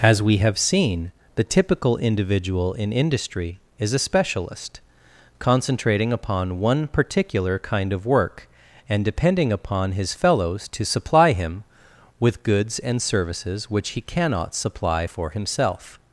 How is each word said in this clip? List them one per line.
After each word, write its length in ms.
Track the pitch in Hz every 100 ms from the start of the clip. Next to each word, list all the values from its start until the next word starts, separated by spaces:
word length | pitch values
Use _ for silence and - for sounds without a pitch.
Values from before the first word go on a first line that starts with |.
As 160 | 113 104
we 180 | 104 104
have 200 | 113 101
seen, 540 | - 185 147 85 85 _ _
the 80 | -
typical 520 | 117 190 190 180 131 117
individual 760 | 117 104 95 101 90 92 90
in 180 | 120 104
industry 680 | 117 160 151 - - 85 90 _ -
is 140 | 107
a 60 | 131
specialist, 800 | - 190 185 - 87 131 - - _ _ _ - - _
concentrating 760 | - 127 - 127 117 104 113
upon 480 | 117 - 95 92 90
one 280 | 107 139 151
particular 720 | - - - 185 101 92 95
kind 340 | - 104 95
of 120 | 95
work, 420 | 110 135 87 - - _ - - -
and 160 | 104
depending 460 | 104 - 165 185 135
upon 400 | 101 - 98 95
his 240 | 95 92
fellows 520 | - 180 143 85 98 -
to 160 | -
supply 480 | 107 120 - 160 170
him 320 | 98 82 90 - _ - - - _
with 220 | 117 -
goods 380 | - 101 110 -
and 200 | 123 120
services 680 | - 104 85 87 90 98 -
which 200 | 104 -
he 120 | -
cannot 540 | - 175 170 98 80
supply 500 | - 107 - 95 82
for 280 | 85 - 80
himself. 680 | 107 98 - 117 90 - - _